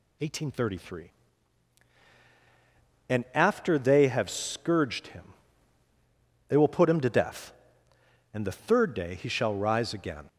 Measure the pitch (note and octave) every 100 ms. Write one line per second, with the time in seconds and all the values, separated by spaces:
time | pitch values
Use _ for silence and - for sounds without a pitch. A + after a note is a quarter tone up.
0 | _ _ D3+ - D3+ - A#2 F#2 - F2
1 | E2+ _ _ _ _ _ _ _ _ _
2 | _ _ _ _ _ _ _ _ _ _
3 | - B2+ A#2+ D3 F3+ - - D3+ B2+ C#3+
4 | C#3 A#2+ F#2+ - - - - E3 C3+ -
5 | - F2+ - - _ _ _ _ _ _
6 | _ _ _ _ _ C#3 D3 - E3+ E3
7 | B2+ A2 - - - - _ _ _ _
8 | _ _ _ G#2+ G2 - - A#3+ G#3+ F#2+
9 | F2 F#2 A#2+ - A2+ G2+ G#2 A2+ A#2 G#2
10 | F#2 D2+ D2